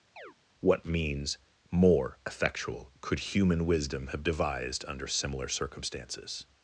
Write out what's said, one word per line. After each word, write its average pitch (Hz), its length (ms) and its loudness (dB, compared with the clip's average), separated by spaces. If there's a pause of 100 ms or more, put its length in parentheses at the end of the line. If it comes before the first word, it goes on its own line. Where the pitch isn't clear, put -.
(580)
What - 280 4
means 73 500 0 (340)
more 85 540 6
effectual - 760 -4
could - 340 -4
human 87 300 4
wisdom 71 480 0
have 73 100 -6
devised 73 640 -2
under 67 200 -6
similar 67 420 -4
circumstances?" - 960 -8 (160)